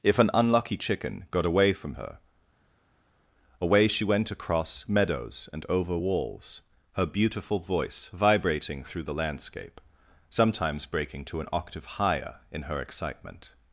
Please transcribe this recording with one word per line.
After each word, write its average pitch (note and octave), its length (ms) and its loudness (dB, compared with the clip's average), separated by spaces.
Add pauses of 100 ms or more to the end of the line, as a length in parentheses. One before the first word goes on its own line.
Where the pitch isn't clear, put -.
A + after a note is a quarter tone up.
If G2+ 140 4
an A2+ 160 6
unlucky A#2 440 4
chicken - 520 -4
got F2 160 0
away F#2+ 280 6
from C#2+ 220 -8
her, - 260 -12 (1400)
away G2+ 280 6
she G#2 180 0
went G#2 260 2
across - 560 -2
meadows, E2+ 640 0
and D#2 160 -10
over F2 300 0
walls, E2+ 680 -4 (320)
her F#2 140 0
beautiful G#2 520 0
voice F2 540 -2
vibrating F2 680 2
through D#2+ 220 -8
the D2 140 -4
landscape, C2+ 640 -6 (480)
sometimes E2+ 560 2
breaking C#2+ 400 -4
to D#2+ 160 -6
an - 100 -8
octave - 460 -6
higher F2+ 440 -2 (100)
in D#2 120 -8
her D2 180 -4
excitement. - 760 -10 (180)